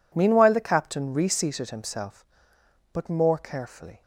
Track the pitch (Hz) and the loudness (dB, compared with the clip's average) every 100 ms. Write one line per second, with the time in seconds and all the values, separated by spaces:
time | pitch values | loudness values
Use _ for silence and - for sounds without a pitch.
0 | _ 165 196 226 220 220 - 165 - 143 | _ 0 4 6 6 4 0 0 0 -8
1 | 139 135 185 - 156 135 123 113 - 117 | -4 -2 -2 -2 -4 -6 -10 -10 -10 -10
2 | 101 - _ _ _ _ _ _ _ 170 | -12 -14 _ _ _ _ _ _ _ -10
3 | - 165 160 160 - 139 - - 87 107 | -6 0 2 0 -6 -10 -10 -14 -20 -20